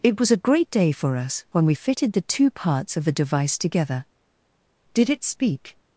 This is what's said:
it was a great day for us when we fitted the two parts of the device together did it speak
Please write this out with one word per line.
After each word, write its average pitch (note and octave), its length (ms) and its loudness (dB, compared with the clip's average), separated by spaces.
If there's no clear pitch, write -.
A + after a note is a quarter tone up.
it A3+ 160 2
was A#3 120 2
a A3+ 60 6
great D4+ 340 2
day F3+ 200 2
for C#3 240 -2
us B2+ 360 -8
when D#3+ 160 2
we D#3 80 2
fitted C4 380 -2
the G3 80 0
two - 280 2
parts - 480 -4
of D3+ 80 -4
the D#3 80 0
device C#3+ 460 -2
together C#3+ 480 -2
did A#3 160 4
it C#4+ 160 -4
speak - 520 -4